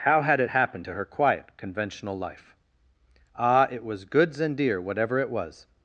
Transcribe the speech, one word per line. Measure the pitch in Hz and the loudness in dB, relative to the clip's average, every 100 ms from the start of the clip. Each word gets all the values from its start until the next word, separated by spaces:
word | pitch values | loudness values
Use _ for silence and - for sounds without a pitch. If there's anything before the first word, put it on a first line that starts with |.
How | 139 156 | 4 2
had | 147 139 | 4 2
it | 120 | 2
happened | 131 123 92 | 2 0 -2
to | 87 | -8
her | 92 98 | -8 -8
quiet, | - 139 92 - - | 0 2 2 -4 -14
conventional | 101 92 104 - 104 98 | -10 -6 -6 -8 -8 -8
life? | 90 - _ _ _ _ _ _ _ _ _ - | -8 -10 _ _ _ _ _ _ _ _ _ -2
Ah, | 120 127 135 | 4 4 4
it | 120 | 0
was | 113 104 | -8 -8
goods | 98 139 170 139 | 0 2 2 0
and | 156 | -4
dear, | 139 139 95 | 0 0 0
whatever | 92 101 113 131 | -2 -2 0 0
it | 123 | -2
was! | 117 82 - _ _ | -4 -6 -12 _ _